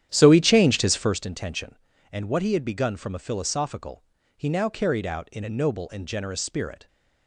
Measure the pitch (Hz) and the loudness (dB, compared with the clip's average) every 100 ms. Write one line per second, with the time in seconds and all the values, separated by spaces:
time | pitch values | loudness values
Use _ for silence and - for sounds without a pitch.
0 | _ - 151 165 - 226 170 - 98 - | _ 6 8 8 8 6 6 4 0 0
1 | 113 95 - 87 87 82 - _ _ _ | -2 -2 -6 -10 -10 -10 -12 _ _ _
2 | _ 101 101 151 202 190 120 101 127 98 | _ -10 -4 -4 0 -2 -4 -4 -4 -4
3 | 104 92 - 107 92 - 147 98 71 65 | -8 -8 -6 -6 -4 -4 -6 -8 -14 -16
4 | _ _ _ _ 147 175 214 - 196 117 | _ _ _ _ -4 -2 -4 -2 -2 0
5 | 92 82 - 110 107 113 151 98 87 104 | -2 -6 -8 -10 -8 -2 -2 -2 -8 -10
6 | 92 107 98 92 - 156 82 - - _ | -8 -6 -6 -8 -6 -6 -6 -10 -20 _
7 | _ _ | _ _